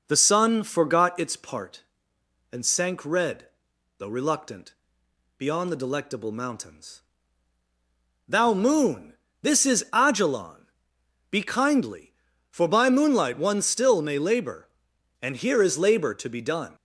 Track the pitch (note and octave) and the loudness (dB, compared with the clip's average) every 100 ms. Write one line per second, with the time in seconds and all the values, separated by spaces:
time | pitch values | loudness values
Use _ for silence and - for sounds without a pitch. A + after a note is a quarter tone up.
0 | _ D3 - G#3 A3+ A3+ G3+ F3 D#3 E3 | _ 2 4 4 4 0 -2 0 2 4
1 | F3 F3 D#3+ - - A#2+ F#2 - _ _ | 2 0 -6 -8 -10 -10 -10 -18 _ _
2 | _ _ _ _ _ A#2+ A#2+ - F3+ F3 | _ _ _ _ _ -6 -2 -2 -2 -6
3 | C#3+ F3+ D#3+ - - _ _ _ _ _ | -4 -2 -2 -6 -16 _ _ _ _ _
4 | G2+ A#2+ D3 D3 - G2 - _ _ _ | -8 -4 -2 -4 -6 -18 -18 _ _ _
5 | _ _ _ _ C3+ D#3+ F3+ D3+ B2+ C#3+ | _ _ _ _ -4 -4 -4 -6 -4 -6
6 | - B2 A2 A2 B2 A2+ E2+ D#2 - - | -6 -8 -8 -8 -8 -10 -16 -20 -20 -20
7 | _ _ _ _ _ _ _ _ _ _ | _ _ _ _ _ _ _ _ _ _
8 | _ _ _ G3+ A#3 G3 A3+ D4+ A#3+ G#2+ | _ _ _ 0 2 2 2 2 0 -2
9 | - - _ _ C#4+ D4 C4+ A3 - A3 | -14 -20 _ _ 0 2 2 0 0 2
10 | C#4 G#3 F3 A#2+ E2+ D2+ _ _ _ _ | 2 2 0 -2 -8 -20 _ _ _ _
11 | _ _ _ G3+ - A#3 C#4 C#4+ B2 F2 | _ _ _ -4 -2 0 2 2 0 -12
12 | D2 _ _ _ _ - E3+ G#3 C4 C4 | -18 _ _ _ _ -2 2 4 4 4
13 | D4+ A#3+ C3+ B2+ F3+ G3+ F#3+ - C4 G3 | 4 2 0 0 -2 0 -2 0 2 2
14 | D3+ C#3+ E3 A#3+ C#3 E2 _ _ _ _ | 0 -2 0 -2 -2 -12 _ _ _ _
15 | _ _ B2 B2+ A3 C4 F#3 C#3+ G3 A3+ | _ _ -10 -4 0 2 2 2 2 2
16 | C#3+ G#2+ B2 A#2 A#2 E3 B2+ - | 0 -6 -8 -6 -4 -6 -8 -14